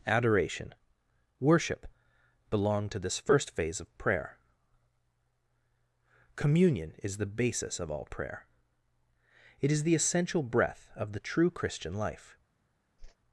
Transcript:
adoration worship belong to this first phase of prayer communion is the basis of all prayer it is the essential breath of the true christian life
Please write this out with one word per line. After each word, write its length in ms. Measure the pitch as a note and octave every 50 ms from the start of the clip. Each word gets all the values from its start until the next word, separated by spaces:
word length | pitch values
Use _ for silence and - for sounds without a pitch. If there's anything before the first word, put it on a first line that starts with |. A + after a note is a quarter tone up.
| _
adoration 640 | - G#2+ A#2+ A#2+ A#2 G#2+ F#2+ D#2 - - - - - - _ _ _ _ _ _ _ _ _ _ _ _ _
worship 460 | B2+ C#3+ E3+ D#3 - - - - - - - _ _ _ _ _ _ _ _ _ _ _
belong 400 | - G#2 G2 G#2 G#2 G#2 G#2 G2+
to 80 | -
this 220 | G#2 F2+ F#2 -
first 380 | - - - - C#3 - - _
phase 260 | - E2 D#2+ D#2+ -
of 160 | - _ _
prayer 400 | - - A#2+ G2+ D#2 C#2 - - _ _ _ _ _ _ _ _ _ _ _ _ _ _ _ _ _ _ _ _ _ _ _ _ _ _ _ _ _ _ _ _ _ _ _ _ _ _ _ _
communion 580 | - - D3 D3 E3+ F#3 F3+ C3+ F2 D#2+ D#2 - -
is 140 | - G2+ G2
the 100 | G#2 G#2
basis 540 | G2 G#2 A2 A#2+ B2 - - - - - -
of 100 | F2 D#2
all 160 | D2 C#2+ - -
prayer 380 | - - D2+ - - - - _ _ _ _ _ _ _ _ _ _ _ _ _ _ _ _ _ _ - - - _ _
it 140 | - C#3+
is 100 | D3+ D3+
the 120 | D3 E3+ E3
essential 480 | D3+ - - - F3 F3 - - F3
breath 460 | C#3 A#2 B2 A#2 F#2 - - - - - -
of 180 | - A2 G#2 G2+
the 60 | -
true 300 | - - - D#3+ E3+ F3+
christian 440 | - - - F2+ - - - D#2 F2+
life 420 | G#2 G#2+ E2+ - - - - - _ _ _ _ _ _ _ _ _ _ _ _ _ - - _ _ _ _